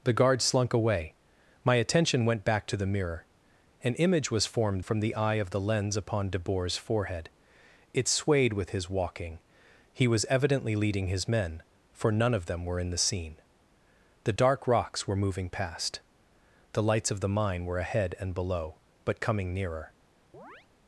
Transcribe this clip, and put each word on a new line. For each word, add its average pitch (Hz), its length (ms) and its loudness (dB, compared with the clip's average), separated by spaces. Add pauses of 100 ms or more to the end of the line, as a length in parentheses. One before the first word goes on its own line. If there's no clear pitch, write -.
The 120 100 2
guard 127 280 4
slunk 127 320 2
away. 107 400 0 (500)
My 127 120 6
attention 123 500 2
went 113 180 2
back 110 240 2
to - 100 -2
the 98 100 0
mirror. 92 400 -2 (540)
An 123 140 0
image 170 360 2
was 110 160 2
formed 101 340 0
from 107 220 0
the 113 140 0
eye 107 260 2
of 95 80 -4
the 101 100 -2
lens 104 380 0
upon 98 320 -2
De 95 100 -2
Boer's 90 380 -2
forehead. 92 520 -4 (640)
It 131 140 0
swayed 135 460 2
with 98 160 -2
his 92 200 -4
walking. 85 520 -4 (500)
He 127 160 2
was 113 180 2
evidently 131 520 2
leading 101 320 0
his 92 180 -2
men, 92 360 -2 (280)
for - 220 0
none 117 200 2
of 95 120 -2
them 87 200 -6
were 87 140 -4
in 90 120 -2
the 87 60 -4
scene. 80 440 -4 (800)
The 113 100 0
dark 131 360 2
rocks 113 400 0
were 101 80 0
moving 98 340 -2
past. - 520 -6 (720)
The 110 100 0
lights 110 260 2
of 98 120 -2
the 101 80 0
mine 98 360 0
were 90 140 -2
ahead 92 400 -2
and 95 160 -4
below, 90 460 -4 (220)
but - 160 -2
coming 98 320 -2
nearer. 87 420 -6 (960)